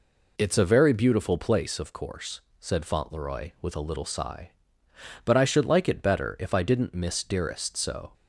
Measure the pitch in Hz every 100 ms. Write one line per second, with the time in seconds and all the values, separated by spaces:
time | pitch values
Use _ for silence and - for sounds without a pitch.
0 | _ _ _ - 104 - 90 113 151 110
1 | 123 107 - 85 - 107 71 - 78 -
2 | - - - - _ _ - 87 73 80
3 | - 80 71 64 - _ 87 80 78 80
4 | 85 - - - - _ _ _ _ -
5 | - - - 123 135 151 139 175 180 -
6 | 98 90 62 50 - 95 90 123 123 87
7 | 87 - - 95 78 - - - - 67
8 | - _